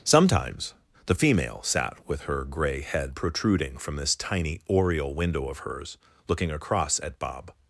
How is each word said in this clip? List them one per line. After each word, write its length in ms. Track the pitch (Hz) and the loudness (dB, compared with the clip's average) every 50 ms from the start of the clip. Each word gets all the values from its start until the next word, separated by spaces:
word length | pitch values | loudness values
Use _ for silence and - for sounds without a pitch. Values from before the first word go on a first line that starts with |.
| - | 4
Sometimes 680 | - - 156 185 185 127 - 67 57 - - - - - _ _ _ _ - _ | 8 8 8 8 8 6 2 0 -2 -8 -8 -10 -12 -12 _ _ _ _ -14 _
the 80 | - 92 | 0 2
female 480 | - 156 151 123 85 64 57 50 - | 4 4 4 4 4 2 -2 -6 -8
sat 340 | - - - - 64 - - - - | -4 -2 0 0 -2 -2 -8 -14 -6
with 140 | - 73 71 | -6 -6 -6
her 220 | - - 71 69 67 | -4 -4 -4 -4 -4
gray 380 | 67 67 76 78 71 67 69 | -6 -4 -2 -2 0 -2 -4
head 360 | 69 - - 76 69 65 67 | -6 -4 -4 -4 -4 -4 -6
protruding 600 | - - 85 78 - - 110 98 85 76 67 67 | -4 -4 -4 -2 0 4 4 4 4 2 -2 -6
from 200 | 67 - - 73 | -10 -8 -8 -6
this 180 | 71 71 - - | -4 -2 -2 -2
tiny 460 | - - - 101 90 82 78 73 - _ | -2 -2 -2 -2 0 0 -2 -4 -6 _
oriel 460 | - 98 95 92 90 82 78 71 69 69 | 2 2 4 4 4 2 0 -2 -2 -2
window 340 | 78 87 87 80 73 67 | -2 0 0 0 -2 -4
of 120 | 67 67 - | -4 -8 -8
hers 380 | - - 62 69 - - - _ _ _ _ _ _ | -8 -10 -8 -8 -10 -14 -16 _ _ _ _ _ _
looking 240 | - - - 92 82 | -2 -2 0 0 -4
across 480 | 76 76 - - 110 98 80 73 - - | -4 -6 -2 0 0 0 2 0 -2 -4
at 160 | 73 76 69 _ | -4 -8 -6 _
Bob. 340 | 73 65 64 65 - 87 - _ _ | -8 -8 -8 -10 -14 -18 -20 _ _